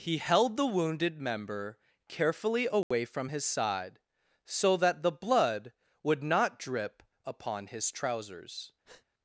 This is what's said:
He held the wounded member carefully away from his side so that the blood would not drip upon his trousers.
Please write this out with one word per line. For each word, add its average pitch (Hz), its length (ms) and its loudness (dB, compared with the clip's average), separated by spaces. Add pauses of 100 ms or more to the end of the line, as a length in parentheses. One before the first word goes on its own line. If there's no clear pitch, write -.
He 165 160 -2
held 214 400 4
the 285 80 2
wounded 165 560 0
member 107 560 -4 (300)
carefully 220 640 0
away 131 340 0
from 131 240 -6
his 143 160 -6
side 98 560 -2 (460)
so 190 320 4
that 170 240 2
the 175 100 2
blood 135 600 0 (280)
would 147 220 0
not 180 340 2
drip 117 460 -6 (220)
upon 104 420 -6
his 113 240 -6
trousers. 107 800 -6 (520)